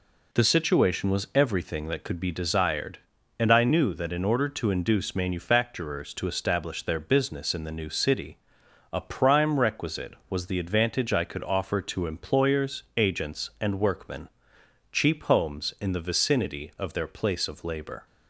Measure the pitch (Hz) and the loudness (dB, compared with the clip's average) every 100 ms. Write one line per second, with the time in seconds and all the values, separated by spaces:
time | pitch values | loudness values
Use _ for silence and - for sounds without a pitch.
0 | _ _ _ - 113 160 - 170 98 90 | _ _ _ 2 4 4 4 4 4 2
1 | 98 98 - 139 143 95 85 80 78 82 | 0 0 2 2 2 0 -2 -6 -4 -6
2 | - 85 90 85 87 98 90 78 - - | -4 -2 -2 -2 0 2 2 -2 -6 -14
3 | _ _ _ - 113 117 120 160 123 80 | _ _ _ -2 4 4 6 2 2 0
4 | 85 87 95 123 143 - 110 92 90 107 | -4 -2 0 0 -2 -2 0 2 2 0
5 | - 98 92 87 - 120 120 - 78 71 | 0 -2 -2 -4 2 2 2 -8 -8 -8
6 | 69 - 92 - - 87 82 - - 80 | -8 -6 -4 -2 0 0 -2 -6 -4 -4
7 | 78 139 123 73 - 87 78 80 78 - | 2 0 2 -6 -6 -4 -6 -6 -6 -2
8 | - 123 78 - _ _ _ _ _ 90 | 0 0 -4 -16 _ _ _ _ _ -6
9 | - - 131 147 156 143 117 - 82 73 | -6 2 4 4 4 2 2 0 -8 -6
10 | 60 - _ 92 87 90 85 107 113 - | -10 -14 _ -4 -2 -4 0 2 2 0
11 | 117 95 85 92 - 95 - 104 - - | 0 0 0 -6 -2 -2 0 -2 -2 -4
12 | 85 80 - 135 135 139 139 - _ - | -4 -4 0 2 4 2 -2 -8 _ 0
13 | 101 82 76 73 - _ 107 98 101 87 | 2 0 -6 -8 -12 _ -2 2 0 0
14 | - 71 143 _ _ _ _ _ _ - | -8 -12 -12 _ _ _ _ _ _ 0
15 | 147 160 - 120 80 73 - - 101 90 | 0 0 2 4 4 -4 -10 -4 -2 -2
16 | 85 85 - 139 85 73 76 - 92 87 | -2 -2 2 0 0 -6 -10 -8 -6 -4
17 | 80 - 107 90 - 76 85 80 78 58 | -6 -2 -2 -2 -6 -6 -6 -6 -8 -12
18 | - _ | -14 _